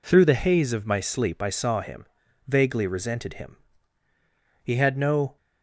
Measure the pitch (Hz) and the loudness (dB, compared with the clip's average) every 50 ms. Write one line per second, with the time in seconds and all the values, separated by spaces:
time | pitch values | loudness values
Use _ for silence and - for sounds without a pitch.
0 | _ - 175 185 185 151 135 117 - 180 180 175 151 123 120 107 104 110 104 98 | _ 6 6 6 8 6 4 2 2 2 2 2 2 0 -2 -6 -2 -2 -2 -2
1 | - - - 127 120 92 82 _ 101 101 - - - 120 113 101 - - 64 - | -2 -6 -4 -2 -2 -2 -2 _ -6 -6 -6 -4 -4 -2 -2 -2 -4 -8 -14 -16
2 | - _ _ _ _ _ _ _ _ - 135 139 135 131 131 117 104 92 92 90 | -18 _ _ _ _ _ _ _ _ 0 2 2 2 2 0 -2 -2 -2 -4 -6
3 | 90 120 117 - - 82 - - - - - _ _ _ _ _ _ _ _ _ | -6 -6 -8 -6 -8 -10 -10 -12 -16 -16 -16 _ _ _ _ _ _ _ _ _
4 | _ _ _ _ _ _ _ _ _ _ _ _ _ - 120 123 139 139 131 135 | _ _ _ _ _ _ _ _ _ _ _ _ _ -4 0 2 2 2 2 0
5 | 143 143 151 147 143 135 _ _ _ _ _ _ | 0 0 2 0 0 -2 _ _ _ _ _ _